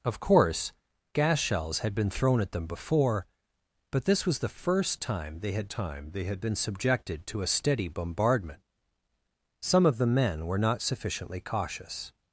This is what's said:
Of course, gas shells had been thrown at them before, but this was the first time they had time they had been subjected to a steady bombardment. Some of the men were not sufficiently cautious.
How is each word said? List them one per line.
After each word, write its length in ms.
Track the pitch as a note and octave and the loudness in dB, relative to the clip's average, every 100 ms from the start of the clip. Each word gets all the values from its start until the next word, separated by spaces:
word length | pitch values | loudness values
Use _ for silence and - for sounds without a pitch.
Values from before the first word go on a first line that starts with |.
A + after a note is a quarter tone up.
Of 160 | - - | -2 -4
course, 540 | - F#3+ F2 - - _ _ _ _ | 6 6 6 0 -6 _ _ _ _
gas 240 | D3 D3+ D3+ | 0 2 2
shells 420 | - F#2 D#2+ D#2 | 2 0 0 -2
had 140 | A2 | -2
been 160 | G#2 G2+ | 0 0
thrown 320 | - C3 B2+ | 2 4 4
at 120 | G2 | 2
them 120 | F2 | -4
before, 640 | E2 - - D#3+ C3+ G#2+ - _ _ _ _ _ _ | -6 -8 0 2 4 0 -6 _ _ _ _ _ _
but 140 | C3+ | -2
this 200 | - G3 | 2 2
was 140 | F#3 D3 | 2 0
the 100 | A#2 | -4
first 500 | - - F#3 F3+ - | -4 -2 0 0 -4
time 400 | - F#2+ D2+ E2 | -4 -4 -6 -6
they 120 | G#2 | -4
had 160 | G2+ G2 | -4 -4
time 420 | - F2 C#2+ D2+ | -6 -4 -6 -8
they 120 | F#2+ | -6
had 180 | F2+ F#2+ | -4 -4
been 160 | A2+ G#2 | -4 -2
subjected 720 | - F#2+ B2+ B2+ - D#2+ - | -4 -2 0 0 -2 -8 -6
to 140 | G#2+ | -6
a 60 | F#2 | -2
steady 400 | - D3 C3 F2+ | 0 0 0 -2
bombardment. 760 | F2+ E2+ E2 A2+ B2+ E2+ C2+ _ _ _ _ _ _ _ _ _ _ | -4 -4 0 2 2 -2 -14 _ _ _ _ _ _ _ _ _ _
Some 260 | - F#3 F3 | 2 6 6
of 120 | A2+ | 4
the 100 | A#2+ | 2
men 400 | B2+ A#2+ D#2 E2 | 4 2 -2 -2
were 100 | F#2+ | 0
not 240 | A2 A#2+ | 2 0
sufficiently 580 | - B2+ G#2 - F#2 F#2 | -2 -4 -4 -6 -6 -8
cautious. 760 | - A2 E2+ - - - - _ _ | -4 -4 -4 -8 -12 -14 -14 _ _